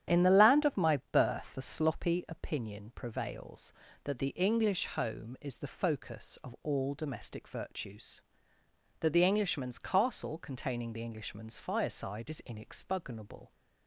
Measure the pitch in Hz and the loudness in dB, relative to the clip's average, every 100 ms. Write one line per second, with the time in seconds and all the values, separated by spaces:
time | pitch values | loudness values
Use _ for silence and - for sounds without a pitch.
0 | - 175 180 190 220 285 294 - 165 143 | 4 6 8 10 10 8 4 2 2 2
1 | _ 143 117 117 - - - - 156 - | _ 2 4 0 -6 -2 0 4 2 2
2 | 175 175 - - - 143 110 101 104 - | 0 0 -2 -8 -4 -2 -2 -6 -10 -8
3 | 120 117 113 110 - - - - - - | -6 -4 -4 -6 -10 -6 -8 -8 -20 -10
4 | - 127 139 - 190 233 214 190 - - | -6 -2 -2 0 0 4 2 0 -4 -2
5 | 120 113 113 127 143 - 143 - 175 147 | -2 -4 -8 -8 -6 -6 -6 -2 0 0
6 | - 117 - - 120 123 156 143 135 143 | -6 -10 -8 -8 -10 -8 -2 0 0 -2
7 | 147 107 - 120 - 123 107 - 101 101 | -6 -4 -6 -8 -8 -8 -6 -8 -10 -8
8 | - - _ _ _ _ _ _ _ _ | -8 -8 _ _ _ _ _ _ _ _
9 | 160 165 180 208 196 - 127 - - 190 | 2 4 4 4 0 -2 -4 -6 0 2
10 | 240 - 113 156 - 131 131 120 117 113 | 2 0 -4 -6 -8 -4 -2 -2 -4 -6
11 | 117 110 - 107 110 - - 214 143 - | -6 -8 -10 -10 -8 -8 -4 -2 0 0
12 | 101 107 117 147 - 110 - - - 190 | -2 -4 -4 -4 -4 -10 -4 -4 -2 -4
13 | - 113 104 92 - _ _ _ | -4 -10 -10 -14 -16 _ _ _